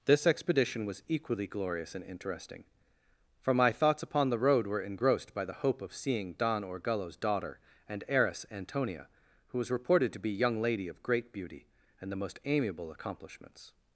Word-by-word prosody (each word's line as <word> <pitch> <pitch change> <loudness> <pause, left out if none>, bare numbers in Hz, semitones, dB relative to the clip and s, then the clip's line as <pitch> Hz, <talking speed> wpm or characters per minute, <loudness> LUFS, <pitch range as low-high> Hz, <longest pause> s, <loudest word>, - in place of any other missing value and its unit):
This 145 +2 +7
expedition 135 - +3
was 100 -1 -7
equally 145 -10 -1
glorious 90 -5 -4
and 95 - -8
interesting; 90 -1 -9 0.8
for 130 - +2
my 125 -1 +7
thoughts 150 +5 +3
upon 140 -3 +2
the 120 - +1
road 130 -2 +5
were 105 +1 -1
engrossed 110 +7 +1
by 100 -1 -2
the 95 +9 -10
hope 135 -3 +2
of - - -10
seeing 105 -10 -2
Don 115 -1 +1
Orgullo's 95 -1 -3
daughter 105 -3 -2 0.3
and - - -7
heiress - - +2
Antonia, 95 - -5 0.4
who 125 - -3
was 120 - -2
reported 125 +2 +4
to 105 - -9
be 110 +3 -2
young 115 +2 +2
lady 110 -4 0
of - - -12
great 120 -1 0
beauty, 95 -5 -11 0.3
and 95 +1 -8
the 100 0 -4
most 100 - -6
amiable 105 - 0
accomplishments. - - -12
110 Hz, 175 wpm, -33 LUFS, 95-130 Hz, 0.8 s, This